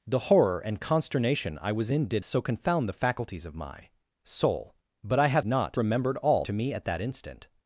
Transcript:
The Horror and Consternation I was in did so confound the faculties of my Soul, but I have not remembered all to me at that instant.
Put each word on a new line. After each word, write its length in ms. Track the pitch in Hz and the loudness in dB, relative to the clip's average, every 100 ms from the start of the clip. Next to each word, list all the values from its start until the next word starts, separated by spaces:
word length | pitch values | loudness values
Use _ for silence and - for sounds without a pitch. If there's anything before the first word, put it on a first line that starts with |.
| - | -2
The 120 | 123 | -4
Horror 400 | - 196 104 90 | 6 6 6 2
and 220 | 110 104 | -4 -6
Consternation 760 | - 160 - 139 117 143 90 78 | 0 0 2 0 2 0 -2 -6
I 100 | 98 | -4
was 200 | 107 110 | -2 0
in 160 | 147 113 | 0 0
did 180 | 107 | -2
so 180 | - 131 | 0 -2
confound 480 | - 113 - 170 110 | -2 -2 0 0 0
the 60 | |
faculties 520 | - 127 123 117 90 82 | 0 -2 -2 -6 -8 -10
of 100 | 78 | -10
my 340 | 71 - - _ _ _ | -10 -12 -20 _ _ _
Soul, 500 | - - 143 78 - _ _ _ | -6 0 2 0 -6 _ _ _
but 160 | 101 127 | 0 2
I 80 | 143 | 4
have 180 | 147 | 2
not 320 | 113 131 98 | 2 0 0
remembered 420 | - 110 117 127 131 | 0 0 2 0 0
all 280 | 147 110 | 2 2
to 80 | 71 | 0
me 200 | 101 127 | -2 -2
at 120 | 110 | -4
that 160 | - 85 | -4 -4
instant. 480 | 117 127 - 64 - _ | -4 -6 -10 -14 -20 _